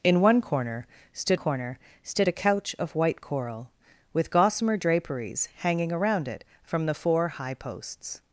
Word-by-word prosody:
In 180 0 +6
one 220 +5 +7
corner 125 - -3 0.3
stood 185 -2 +1
corner 130 -7 -3 0.2
stood 200 -2 +1
a 180 - +4
couch 200 +2 +1
of 160 - -4
white 160 +1 +1
coral, 120 -4 -6 0.5
with 165 0 0
gossamer 210 +5 +4
draperies 165 - 0
hanging 170 -1 0
around 195 -3 +1
it 115 - -8 0.2
from 160 -1 -2
the 155 - 0
four 170 +2 +2
high 130 -3 -7
posts. - - -9
165 Hz, 160 wpm, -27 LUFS, 135-185 Hz, 0.5 s, one